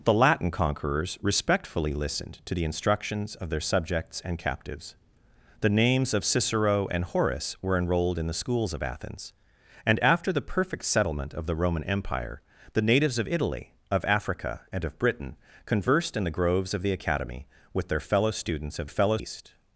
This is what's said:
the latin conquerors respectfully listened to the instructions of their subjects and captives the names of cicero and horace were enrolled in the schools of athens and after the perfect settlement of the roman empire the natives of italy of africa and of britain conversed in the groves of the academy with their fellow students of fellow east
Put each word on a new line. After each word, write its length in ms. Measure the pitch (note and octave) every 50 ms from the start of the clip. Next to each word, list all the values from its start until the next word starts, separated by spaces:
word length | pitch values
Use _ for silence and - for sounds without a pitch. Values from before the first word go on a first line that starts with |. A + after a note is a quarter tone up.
| -
the 100 | B2 G#2
latin 340 | A2 B2 D3 E3 - - F2
conquerors 680 | E2+ - F2+ D2+ D2 - - D2 C#2+ D2+ E2 - - -
respectfully 720 | - G2+ G2 - - - F3 G3 - - - F2 D2+ D2+ C#2+
listened 460 | D2 D2+ D2 - - - - - - -
to 100 | - F#2+
the 80 | F2 E2
instructions 720 | D#2+ - - - G#2 G#2 - - - G#2+ G#2+ G#2 G#2 -
of 160 | - F#2+ D#2+
their 80 | D#2+ D#2
subjects 600 | - - - F#2 E2 - F2+ E2 D#2+ - - -
and 180 | - F2+ E2+ E2+
captives 560 | - C#2+ C2+ - - D2 C#2 C2 - - - _ _ _ _ _ _ _ _ _ _ _ - -
the 100 | - G#2+
names 460 | G2+ A2 A2+ B2 B2+ C3 C3 A#2 -
of 100 | G#2 -
cicero 640 | - - B2 - - - A2 G#2+ G#2 G2+ G2+ G2
and 180 | - - F2 F2
horace 500 | - - F#3 D3+ D#2+ B1+ C2+ - - - -
were 160 | - F#2+ F#2
enrolled 400 | F2+ F2+ F2 F2+ F2 F2 F2+ F2+
in 80 | E2+ E2
the 80 | E2 E2
schools 400 | - - - B2 A#2+ A2+ F2+ E2
of 80 | C#2
athens 520 | D2 B1+ A#1+ - - - - - - - _ _ _ _ _ _ _ _ - - -
and 140 | A2+ A2 -
after 340 | - C3 E3 E3+ - G3 E3+
the 80 | D3
perfect 440 | - - - F#3 F#3 F#3 - - -
settlement 500 | - - A2+ G#2 E2+ D2+ D2 C#2 C#2+ -
of 100 | - E2
the 80 | E2 E2
roman 300 | D#2+ F2+ F2+ E2+ E2 -
empire 580 | - G2+ G2+ G2 - - B1 A#1+ A1 A1+ - _ _ _ _ - - _
the 80 | A2+
natives 380 | G#2+ A2 A#2 C#3+ D3+ D3 A#2+ A#2
of 80 | G#2+
italy 480 | - E3+ E3 C#3+ F2 C2+ A#1+ - - _ _ _ _
of 120 | G2 F#2 -
africa 560 | - G#2 G#2 - - F2+ - - B1+ A1+ - - _
and 120 | - F#2+ E2+
of 140 | D#2 -
britain 400 | - A#2+ B2 - - C#2+ C2 C2+ _ _ - - - _
conversed 500 | - A#2 G#2 F#2 A#2+ C3+ E3 E3 - -
in 60 | A2 G2
the 100 | E2+ D#2+
groves 400 | F#2 F2 F2 F2+ F#2+ F#2+ F#2 -
of 80 | F#2
the 120 | F2+ G2+ F#2+
academy 520 | - - E2+ D2+ C#2 C2+ A#1+ B1 B1+ C2 _ _ - _ _
with 160 | - F#2+ E2+
their 120 | - - D2+
fellow 320 | - - G#2 G2 G#2 A2
students 480 | G#2+ - - - E2 D2 D2+ D2 - -
of 80 | D#2
fellow 320 | C#2+ - - G2+ G#2 A2
east 380 | A2 - - - - _ - _ _ _ _ _